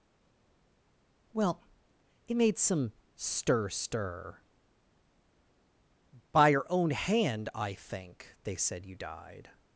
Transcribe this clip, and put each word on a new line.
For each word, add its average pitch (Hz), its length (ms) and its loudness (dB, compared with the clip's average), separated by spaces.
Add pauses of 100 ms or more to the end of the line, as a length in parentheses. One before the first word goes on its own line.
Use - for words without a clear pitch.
(1300)
Well, 208 280 0 (640)
it 233 100 -2
made 226 220 4
some 143 340 0 (220)
stir - 540 0
stir 90 720 -6 (1900)
By 151 160 8
your 139 200 2
own 175 220 2
hand, 131 640 0
I 104 200 -4
think, - 720 -14
they 101 120 -6
said 95 300 -6
you 95 100 -14
died. 87 540 -14 (260)